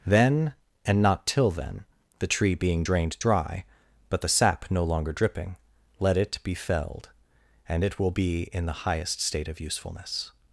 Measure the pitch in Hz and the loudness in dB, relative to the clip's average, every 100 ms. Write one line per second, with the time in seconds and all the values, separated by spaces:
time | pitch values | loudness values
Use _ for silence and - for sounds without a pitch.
0 | - 104 123 147 156 - _ _ - 101 | 4 6 6 4 0 -6 _ _ 0 4
1 | 104 95 - - 117 85 - 98 - _ | 4 4 0 2 2 0 -8 -12 -16 _
2 | _ _ 92 - 101 87 92 82 82 90 | _ _ -4 2 2 2 2 2 2 2
3 | 82 - 117 98 76 92 - _ _ _ | 2 0 2 2 0 -8 -12 _ _ _
4 | _ 95 78 - 113 87 - 92 85 82 | _ -4 0 4 4 2 -2 0 2 0
5 | 78 71 110 - 87 90 _ _ _ _ | -2 0 -2 -2 -10 -12 _ _ _ _
6 | 95 92 104 - - 87 - 82 76 - | 2 2 0 -4 -6 -6 -2 -2 -4 -10
7 | - _ _ _ _ _ - 85 98 - | -16 _ _ _ _ _ -4 -2 -2 0
8 | 95 90 92 85 90 92 82 73 92 80 | -2 0 -2 -2 -4 -4 -4 -4 -4 -4
9 | 80 - - 78 78 78 78 - - 90 | -4 -6 -4 -4 -6 -8 -8 -10 -10 -14
10 | - - - _ _ | -10 -10 -10 _ _